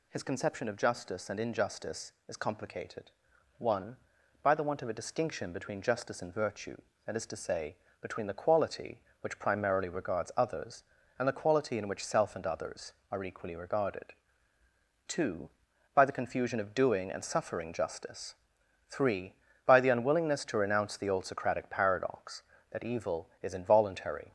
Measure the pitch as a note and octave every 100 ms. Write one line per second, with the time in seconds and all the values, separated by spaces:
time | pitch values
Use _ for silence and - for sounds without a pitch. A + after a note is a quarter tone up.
0 | _ C#3 - C3 D#3+ - A#2 G2+ B2 A#2+
1 | - F2+ - G2+ A#2 A2+ G2+ - - -
2 | - _ - A2 A#2 G#2+ G#2 F#2 - -
3 | - _ _ _ _ _ A2+ G2 G2 B2+
4 | _ _ _ _ - D#3 D3 C#3+ B2 A2
5 | - - D#3+ - F#2 F#2 - G2+ F#2+ A#2
6 | - G#2+ F2+ G2 G#2+ - - A#1+ _ _
7 | - A2 - - - F2 D2+ - _ _
8 | - - G2+ G2 - D#3+ B2+ - - -
9 | _ _ C3 - A2+ G#2 G2+ F#2+ F#2 F2
10 | G2 F2+ D#2+ - B2 D#2 A2+ - _ _
11 | _ - C3 C3 D#3 D#3 - A#2 G2+ F#2+
12 | - A2+ G2+ G2 F#2 D#2+ - - - _
13 | _ G2+ F#2 - F#2 E2+ F2+ G#2+ G2 -
14 | - - _ _ _ _ _ _ _ _
15 | - - C3+ E2+ - _ _ _ _ -
16 | C3+ C3+ B2 C3 A#2+ A#2 G#2 A#2+ C3 G2
17 | F#2+ - - E3 - F#2 E2 E2+ D#2 -
18 | - - - - _ _ _ _ _ -
19 | C3+ G2 F#2 _ _ _ - B2+ C3 A#2+
20 | B2 E3 E3 C#3+ - A2+ G2+ G#2 G2+ -
21 | G2 F#2+ - - G2 E2+ - - F#2+ F2+
22 | - - - - _ - _ - A2+ A#2+
23 | G2 E2 - _ F#2+ F#2 F2+ G#2+ G#2 F2+
24 | - D2+ -